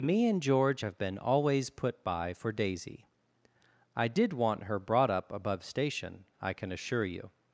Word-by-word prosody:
Me 195 - +4
and 200 -5 +3
George 135 -1 +4
have 105 -6 -5
been 95 -1 -3
always 135 +3 +3
put 130 -3 -4
by 85 0 -2
for 110 +5 -4
Daisy. 95 -5 -4 0.9
I 115 - +3
did 225 - +3
want 110 -4 +1
her 100 0 -2
brought 120 +7 +4
up 95 -1 -1
above 100 -2 -3
station, 130 0 -3 0.2
I 95 0 -2
can 95 -1 -8
assure 110 +6 -1
you. 90 -4 -7
115 Hz, 175 wpm, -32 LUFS, 95-135 Hz, 0.9 s, Me